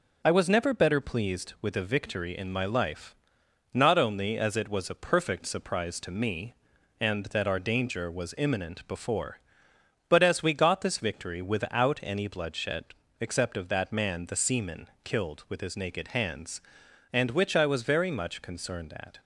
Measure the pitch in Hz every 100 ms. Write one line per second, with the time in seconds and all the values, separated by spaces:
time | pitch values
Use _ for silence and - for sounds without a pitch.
0 | _ _ 156 180 170 214 277 - 156 147
1 | - 123 98 92 - - 104 98 92 139
2 | - 92 87 85 92 95 95 120 92 76
3 | - _ _ _ _ _ _ 120 143 175
4 | 120 98 101 110 107 110 104 101 - 92
5 | - 180 - 90 - 92 - 95 85 -
6 | - 92 117 82 113 _ _ _ _ _
7 | 110 104 98 107 98 95 92 120 120 92
8 | 87 87 87 - 147 113 82 80 - 95
9 | - 104 69 - _ _ _ _ _ _
10 | _ 170 180 170 160 139 160 190 190 -
11 | 110 - 90 87 92 104 104 117 127 151
12 | - 101 101 92 82 - - 82 - -
13 | _ _ 117 - 120 110 90 95 92 110
14 | 104 85 87 - - 127 95 80 - _
15 | - 123 85 76 - 95 92 - 92 87
16 | 80 127 98 73 82 - - - - -
17 | _ 123 123 135 196 170 147 139 117 151
18 | 185 127 85 - - 87 - 90 78 -
19 | - -